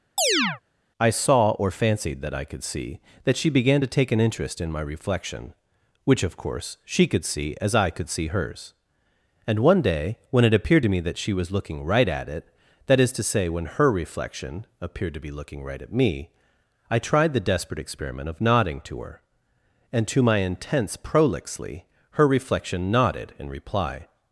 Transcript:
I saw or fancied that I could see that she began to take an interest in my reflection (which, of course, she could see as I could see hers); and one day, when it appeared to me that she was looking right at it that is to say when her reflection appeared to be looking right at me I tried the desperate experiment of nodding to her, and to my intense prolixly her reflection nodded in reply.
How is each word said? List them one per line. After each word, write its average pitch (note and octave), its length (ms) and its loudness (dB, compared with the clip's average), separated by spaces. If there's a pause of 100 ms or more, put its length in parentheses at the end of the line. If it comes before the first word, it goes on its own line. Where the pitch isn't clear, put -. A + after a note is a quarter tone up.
(1000)
I A#2 100 6
saw A#2 420 4
or G2+ 180 0
fancied F2+ 520 -2
that D2 120 -6
I C#2 100 -6
could C2+ 180 -12
see C2 380 -8 (240)
that C3+ 120 2
she - 140 0
began C3+ 320 4
to C3+ 60 2
take C3 260 0
an A2 80 4
interest G#2+ 400 0
in E2 120 -4
my D2+ 100 -4
reflection D2+ 720 -6 (500)
(which, C3 200 4
of F2 120 -4
course, - 480 -8
she - 220 4
could F2+ 180 0
see D2+ 380 -4
as G#2 140 0
I G2 160 2
could - 180 -8
see D#2+ 180 -4
hers); D#2 460 -6 (720)
and G#2+ 140 0
one E3+ 220 6
day, F2 360 0 (140)
when B2 120 6
it A2 100 6
appeared C#3+ 300 4
to A2+ 60 2
me F#2+ 140 2
that E2 160 -4
she - 160 -4
was F2+ 180 -2
looking D#2+ 320 -4
right G2+ 240 2
at C#2 220 -6
it - 180 -8 (400)
that C3 120 6
is B2+ 120 4
to A2 120 -6
say F#2+ 240 0
when E2+ 180 -2
her C#3+ 260 2
reflection D#2+ 760 -6 (140)
appeared F2 340 -6
to D2+ 60 -10
be D2 100 -10
looking C#2+ 320 -12
right C2+ 200 -10
at B1 100 -14
me F#2+ 400 0 (580)
I A#2 100 2
tried D#3 340 0
the G#2 140 -2
desperate F2 320 -2
experiment C#2 500 -8
of D#2 100 -12
nodding A2+ 420 2
to A#1+ 200 -12
her, - 180 -16 (720)
and A2+ 160 0
to C#3 140 2
my A2+ 160 4
intense F#2+ 580 -2
prolixly D#2 880 -2 (280)
her D3+ 140 4
reflection F#2+ 640 0
nodded G#2+ 480 0
in C#2+ 120 -10
reply. C#2 580 -6 (240)